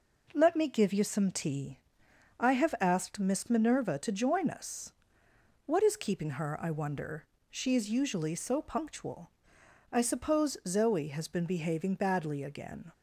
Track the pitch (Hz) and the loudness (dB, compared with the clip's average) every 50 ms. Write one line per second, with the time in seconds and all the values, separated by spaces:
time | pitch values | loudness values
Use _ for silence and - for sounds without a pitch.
0 | _ _ _ _ _ _ - 294 311 339 349 311 311 269 - - 208 180 196 196 | _ _ _ _ _ _ 2 6 6 6 6 4 0 0 4 2 2 4 4 0
1 | 208 - - 208 196 190 - - - 165 135 139 139 143 135 _ _ _ _ _ | 0 0 2 0 0 0 0 -2 -4 -2 -4 -4 -6 -8 -12 _ _ _ _ _
2 | _ _ _ _ _ _ _ - - 247 269 247 311 320 - - 190 180 180 185 | _ _ _ _ _ _ _ 2 2 4 4 4 2 2 2 2 2 4 4 2
3 | - - - - 196 185 196 - - - 233 226 220 233 247 277 247 202 143 139 | 0 -6 -6 -2 0 0 0 0 0 0 2 4 4 4 4 2 2 -2 -4 -2
4 | - - 202 190 240 262 330 381 349 240 - - - - - - - - _ _ | -2 -4 -2 0 0 0 2 2 0 -2 -4 -4 -12 -12 -12 -12 -12 -16 _ _
5 | _ _ _ _ _ _ _ _ _ _ _ _ _ - 302 381 440 415 415 - | _ _ _ _ _ _ _ _ _ _ _ _ _ 0 2 4 4 4 2 0
6 | - - 190 - 156 156 135 139 160 147 147 - - 165 156 151 151 147 147 - | -2 -4 -2 -2 -2 -6 -4 -4 -4 -4 -4 -4 -4 -4 -2 -2 -4 -4 -4 -6
7 | - - 160 156 - _ _ _ _ _ - - - 262 254 254 202 208 220 254 | -6 -8 -8 -12 -12 _ _ _ _ _ -10 -4 0 2 2 2 2 0 0 0
8 | 285 262 - 175 156 156 170 - - - 247 302 - - - 233 320 294 - - | 0 0 0 -2 -2 -2 -2 -4 -2 -2 -2 -2 -2 -4 -4 -4 -4 -4 -12 -10
9 | - 143 127 180 170 - _ _ _ _ _ _ - - - - _ _ - 240 | -10 -10 -10 -10 -14 -20 _ _ _ _ _ _ -20 -20 -20 -20 _ _ 0 0
10 | 240 - 302 254 - - 311 302 302 285 - - _ 180 175 208 220 233 220 160 | 2 2 -2 -2 2 2 4 4 4 0 -2 -6 _ -2 2 2 4 4 2 0
11 | 143 156 139 160 156 - - 180 170 165 190 170 151 175 160 160 - 190 190 - | -2 -4 -6 -8 -8 -4 -4 -4 -2 0 -2 -2 0 -2 -2 0 0 -2 -2 0
12 | 208 190 185 185 160 156 147 143 139 143 147 - - - - - - 170 - _ | 0 0 0 0 0 -2 -6 -6 -6 -8 -10 -10 -10 -10 -12 -12 -14 -18 -20 _